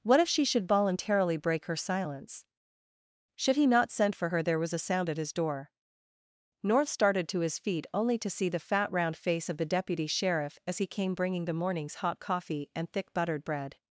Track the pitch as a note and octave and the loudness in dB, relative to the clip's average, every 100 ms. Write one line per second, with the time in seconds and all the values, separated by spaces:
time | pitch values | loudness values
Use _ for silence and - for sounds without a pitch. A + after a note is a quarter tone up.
0 | G#3 C4+ E4+ - C#4 A#3+ F#3 G3+ G3+ F3+ | 6 4 6 2 2 0 2 2 4 0
1 | - G3+ F3+ E3 E3+ D#3+ - D#3+ - F#3+ | 0 2 2 0 0 -2 -2 -6 -2 -2
2 | E3+ C#3 - - _ _ _ _ _ _ | -2 -6 -12 -18 _ _ _ _ _ _
3 | _ _ _ - - C4+ C#4+ A#3+ - - | _ _ _ -2 2 4 4 4 2 2
4 | G#3 G3+ E3+ E3+ D#3+ D#3+ E3 E3 - F#3 | 0 2 -2 0 0 0 0 -4 -2 -2
5 | F3 D#3 D#3 - D#3+ C#3 C#3 _ _ _ | 0 -2 -4 -2 -2 -2 -8 _ _ _
6 | _ _ _ _ _ _ G3 A#3+ D4 - | _ _ _ _ _ _ 2 2 2 4
7 | G3+ F#3+ E3 F3+ E3 - - E3 - G3 | 4 4 0 -2 -2 -2 -2 -2 -2 -2
8 | A#3+ A#3 G3+ - F#3 E3 - G3+ G#3 F3+ | 0 0 -2 -2 -2 -2 0 0 0 0
9 | E3 D#3+ F3+ E3 - D3+ D#3 F3+ - E3 | -2 -2 -2 -2 -2 -4 0 -2 0 -4
10 | D#3 - F#3+ E3 C#3+ - - F3 F#3+ - | -2 -2 0 0 -2 -8 -10 -4 -4 -2
11 | F#3+ F#3 F#3 F3+ E3+ E3 F3+ F3 D3 - | -2 0 -2 -2 -2 -2 -2 -2 -6 -4
12 | F3+ D#3+ - F3+ - D3 C#3+ - E3 G3 | -4 -4 -4 -4 -2 -6 -4 -6 -4 -6
13 | - F3+ E3+ D#3 E3 D3 C#3 - _ | -6 -4 -2 -2 -4 -6 -6 -14 _